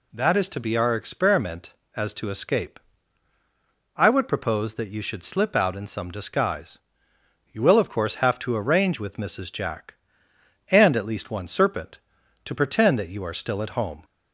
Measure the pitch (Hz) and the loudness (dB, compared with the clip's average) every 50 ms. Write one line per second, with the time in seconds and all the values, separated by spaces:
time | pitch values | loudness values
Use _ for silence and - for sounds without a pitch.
0 | _ _ - 110 123 151 180 202 185 - - - 113 113 110 113 120 120 117 110 | _ _ -6 0 2 2 2 2 0 -2 -6 -6 -2 0 2 2 2 2 0 -2
1 | - - - _ 185 196 208 165 107 87 82 90 - - _ _ _ _ _ 123 | -4 -8 -4 _ 2 4 4 2 0 -2 -6 -8 -12 -18 _ _ _ _ _ -6
2 | 107 104 - - - 104 98 - - - 143 117 87 - _ - _ _ _ _ | -6 -4 -4 -6 -6 -6 -6 -6 -4 -2 -2 -2 -2 -6 _ -20 _ _ _ _
3 | _ _ _ _ _ _ _ _ _ _ _ _ _ _ _ _ _ _ _ - | _ _ _ _ _ _ _ _ _ _ _ _ _ _ _ _ _ _ _ 4
4 | 160 208 247 277 262 - 151 - - 120 110 107 107 110 - - 113 98 101 107 | 4 6 6 4 2 0 -2 -2 0 0 0 0 -2 -4 -4 -6 -8 -6 -6 -8
5 | 101 - - 92 - - - 185 208 214 - 120 95 92 90 98 104 101 - 104 | -6 -6 -8 -8 -10 -4 -2 -2 -2 2 2 2 2 2 0 -4 -10 -8 -6 -8
6 | 90 90 87 104 - - - 143 123 98 80 76 76 - - _ _ _ _ _ | -8 -6 -8 -8 -8 -4 0 0 0 0 -2 -6 -10 -16 -20 _ _ _ _ _
7 | _ _ _ _ _ _ _ _ _ _ _ 104 113 156 196 - - - - 117 | _ _ _ _ _ _ _ _ _ _ _ 2 4 6 6 6 4 2 0 -2
8 | 107 107 - - - 127 - - - 131 117 110 101 123 156 185 196 190 156 - | 0 0 0 2 2 2 2 0 -4 -4 -4 -2 0 2 2 2 2 0 -2 -4
9 | 104 98 - - 107 95 - - 92 - - - 98 85 78 - _ - _ _ | -6 -8 -6 -6 -6 -6 -6 -8 -10 -10 -8 -6 -6 -6 -6 -8 _ -20 _ _
10 | _ _ _ _ _ _ _ _ _ _ _ _ _ - 185 202 220 175 131 113 | _ _ _ _ _ _ _ _ _ _ _ _ _ 4 6 6 6 6 4 2
11 | 95 110 113 101 - - 117 98 90 90 - - 190 196 196 87 80 _ - - | -2 -2 -4 -6 -4 -6 -6 -6 -6 -4 2 2 2 2 2 -6 -10 _ -18 -20
12 | _ _ _ _ _ _ _ _ _ - 127 - 143 135 - - 226 202 143 110 | _ _ _ _ _ _ _ _ _ -12 -2 -2 -2 0 4 4 4 4 4 2
13 | 98 82 95 101 95 85 82 - - - 107 98 107 107 - 127 107 85 76 76 | -2 -4 -6 -8 -6 -6 -6 -6 -4 -4 -4 -4 -4 -4 -2 -4 -4 -4 -6 -12
14 | - _ _ _ _ _ | -16 _ _ _ _ _